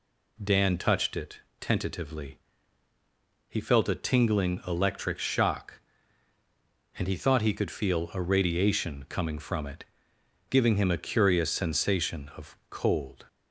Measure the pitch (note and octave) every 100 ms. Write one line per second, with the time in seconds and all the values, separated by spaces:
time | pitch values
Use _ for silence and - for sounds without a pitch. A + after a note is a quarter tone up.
0 | _ _ _ - G2+ G2 G2 F2+ - F#2+
1 | - E2+ D2+ - _ _ - G#2 E2 E2
2 | D2+ D#2 C#2 C2 _ _ _ _ _ _
3 | _ _ _ _ _ A2 - A#2+ G#2 F#2
4 | - B2+ A#2 G#2 F2+ F2 - F2 F#2+ -
5 | - E2+ - - G2+ D2+ - - _ _
6 | _ _ _ _ _ _ _ _ _ -
7 | F2 F#2 C3+ B2+ G#2+ F2+ G2 - G2 F2
8 | E2 F#2+ F2 G2 F2+ E2+ G2+ - E2+ C#2
9 | C#2 - E2 D2+ - E2+ C#2+ C#2+ - _
10 | _ _ _ _ _ C3 A#2 G2+ F#2+ E2+
11 | - - G2 F2 E2 - E2+ D#2 - F#2+
12 | - D#2 C#2+ - D2 - _ - A2+ E2
13 | C2+ - - _ _